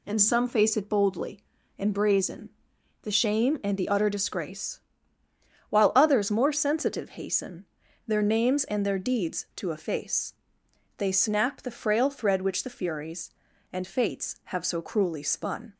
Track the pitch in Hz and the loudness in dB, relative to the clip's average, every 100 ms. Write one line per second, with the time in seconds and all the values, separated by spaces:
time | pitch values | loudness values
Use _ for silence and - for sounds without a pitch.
0 | - 208 - 240 247 226 208 220 196 208 | -4 0 2 2 2 2 2 2 0 2
1 | 202 185 165 - _ _ _ - 202 196 | 2 0 -6 -8 _ _ _ -4 -2 0
2 | 208 196 190 185 208 _ _ _ _ _ | 2 2 0 -6 -12 _ _ _ _ _
3 | 214 202 208 214 247 311 202 196 180 202 | -4 -2 0 2 2 2 -2 -2 0 2
4 | 208 202 - 190 156 190 - - _ _ | 2 0 -4 -4 -6 -8 -10 -12 _ _
5 | _ _ _ _ _ _ _ 214 214 240 | _ _ _ _ _ _ _ 4 6 6
6 | 302 254 202 214 277 277 285 311 - - | 6 4 2 2 2 0 -2 0 -2 -4
7 | 139 - 165 - 156 170 202 _ _ _ | -8 -10 -6 -6 -6 -12 -18 _ _ _
8 | - 214 208 220 240 285 - 208 202 196 | -2 2 2 2 2 0 0 -2 0 0
9 | 196 254 170 165 - - 185 151 - 180 | 0 0 0 -4 -12 -6 -6 -4 -4 -4
10 | - - - _ _ _ _ _ _ - | -2 -6 -6 _ _ _ _ _ _ -4
11 | 196 185 - 208 247 - - - 214 214 | -2 0 0 2 0 -2 -10 -4 0 2
12 | 269 277 208 190 190 185 247 - 180 156 | 2 0 0 2 0 -2 -8 -4 -4 -4
13 | 156 170 - _ _ _ _ 185 185 - | -6 -10 -14 _ _ _ _ -6 -4 0
14 | 214 131 - - - 185 - 170 165 220 | 0 -2 -10 -12 -6 -4 -2 -4 -2 0
15 | 185 156 147 - 202 156 - | 0 0 -4 -4 -4 -6 -8